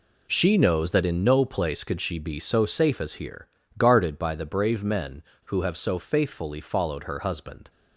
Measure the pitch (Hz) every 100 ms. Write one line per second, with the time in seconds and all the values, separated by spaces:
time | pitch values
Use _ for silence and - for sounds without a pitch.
0 | _ _ _ - 185 214 101 80 82 98
1 | 87 87 104 131 131 - 85 73 - 87
2 | - 82 78 73 - 117 104 - 160 127
3 | 78 - 71 - - _ _ - 117 120
4 | 85 73 82 78 78 95 104 113 101 104
5 | 71 69 - _ - 98 87 82 - 90
6 | - 151 147 - 78 76 - 101 85 71
7 | 80 73 98 82 - - - _ _